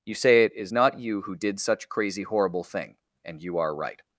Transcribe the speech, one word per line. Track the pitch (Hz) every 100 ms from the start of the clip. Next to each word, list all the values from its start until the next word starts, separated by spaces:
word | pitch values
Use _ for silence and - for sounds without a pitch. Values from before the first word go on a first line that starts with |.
You | -
say | 107 131 117
it | 110
is | - 95
not | 117 131 -
you | 117 104
who | 95 87
did | 104 101
such | - 107 -
crazy, | - 101 95
horrible | 92 107 95 90
thing, | - 95 55 _ _ _
and | - 80
you | 87 85
are | 78 76
right. | 76 - _